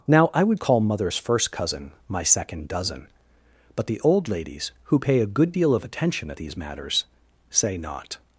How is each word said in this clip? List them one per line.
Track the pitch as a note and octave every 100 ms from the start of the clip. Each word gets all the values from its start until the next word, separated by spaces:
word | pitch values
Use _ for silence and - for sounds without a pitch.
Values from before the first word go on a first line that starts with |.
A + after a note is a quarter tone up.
| -
Now | D#3 E3
I | D#3
would | G3+ A3
call | - A#2+
mother's | G#2+ G#2 F2+ -
first | - A#2 -
cousin | - E2 D2 C#2+ - -
my | F#2+
second | D#2+ - - E2 D2+
dozen, | F2+ F#2 B1+ - _ _ _ _ _ _
but | - A2
the | A2
old | D3+ G3 D3+
ladies, | F2 D#2+ D2 - _
who | - C#3+
pay | C#3 C3
a |
good | G#2 G2+ E3+
deal | F3+ D#3+
of | A#2
attention | - - E3+ - D2+
at |
these | C#2 D#2 F#2+
matters, | D2+ C#2+ C#2 - - _ _ _ _
say | - G#2+ F#2
not. | D#2 C#2 - - _